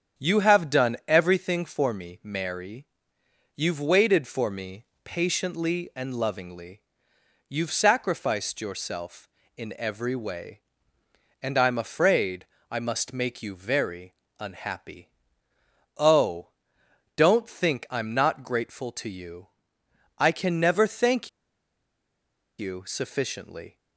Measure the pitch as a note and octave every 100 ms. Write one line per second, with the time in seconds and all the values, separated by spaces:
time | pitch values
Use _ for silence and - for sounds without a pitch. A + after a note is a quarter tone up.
0 | _ _ C#3+ G#3 G3+ G#3 D#3 C#3 A#2+ A#2
1 | - D#3+ E3+ F#3 - F3 F3 - C3+ G2+
2 | F2 F2+ G#2 G2+ F#2 F2+ F#2 A2+ - _
3 | _ _ _ _ _ - D#3+ D3+ D3 F#3
4 | A3 F#3 C3 - A2+ G2 F#2+ G2 _ _
5 | - F3+ E3+ - F#3 E3 E3 F3 - C3
6 | C3 B2 A2 G2 F2+ F2 F2 G2+ _ _
7 | _ _ _ _ _ C#3+ E3 - G#3 B3
8 | - E3 C3 G#2+ - - G#2+ F#2+ - F2+
9 | F2 - _ _ _ - A2+ - A2+ G#2
10 | A#2+ B2+ G#2+ F2 G2 G#2 _ _ _ _
11 | _ _ _ _ C3 C3+ B2+ A#2+ A2+ -
12 | F3+ E3 G2 F#2 - _ _ A#2 A#2 A2+
13 | - B2+ B2+ - G#2+ F2+ G2+ C#3+ A2 F2
14 | F#2 _ _ _ G#2 F#2 G#2 F#2 - E2
15 | - _ _ _ _ _ _ _ _ -
16 | D3+ D#3 A2 F2 - _ _ _ _ _
17 | _ - D#3+ A#3 A3+ - F3 B2+ - B2
18 | A2 A#2+ D3 D3+ B2+ A#2+ A#2+ - B2 -
19 | A2+ F#2+ F2 F2 - _ _ _ _ _
20 | _ _ D3+ E3+ F#3 E3+ E3 F3 G#3+ -
21 | A#3+ B3+ - _ _ _ _ _ _ _
22 | _ _ _ _ _ - G2 F#2 F#2+ -
23 | C3 - C3 - E2+ E2+ F2 _ _